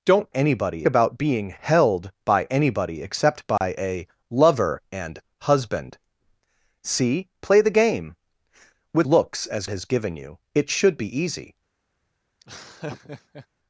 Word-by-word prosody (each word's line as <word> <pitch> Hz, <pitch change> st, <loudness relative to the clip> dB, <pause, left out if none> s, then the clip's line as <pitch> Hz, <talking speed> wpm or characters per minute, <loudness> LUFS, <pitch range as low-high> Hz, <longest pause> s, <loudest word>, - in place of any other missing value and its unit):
Don't 195 Hz, -1 st, +3 dB
anybody 130 Hz, -, -1 dB
about 120 Hz, -1 st, +3 dB
being 120 Hz, -10 st, -1 dB
'held' 100 Hz, -, +2 dB
by -, -, +3 dB
anybody 130 Hz, -, -1 dB
except -, -, -1 dB
by 95 Hz, -1 st, 0 dB
a 90 Hz, -3 st, -6 dB, 0.2 s
lover 155 Hz, +7 st, +3 dB
and 85 Hz, -5 st, -9 dB, 0.2 s
husband! 130 Hz, -, -1 dB, 0.8 s
See? 135 Hz, +10 st, -1 dB
Play 200 Hz, +2 st, +6 dB
the 215 Hz, 0 st, +2 dB
game! 220 Hz, -, +1 dB, 0.7 s
With -, -, +2 dB
looks -, -, +1 dB
as 105 Hz, -3 st, -5 dB
Has 100 Hz, -2 st, -7 dB
given 105 Hz, -10 st, -3 dB
you, 70 Hz, +1 st, -16 dB, 0.2 s
it 145 Hz, -, +1 dB
should 195 Hz, -6 st, +3 dB
be 110 Hz, -, -5 dB
easy! 150 Hz, -, -6 dB
120 Hz, 120 wpm, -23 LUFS, 90-150 Hz, 0.8 s, Play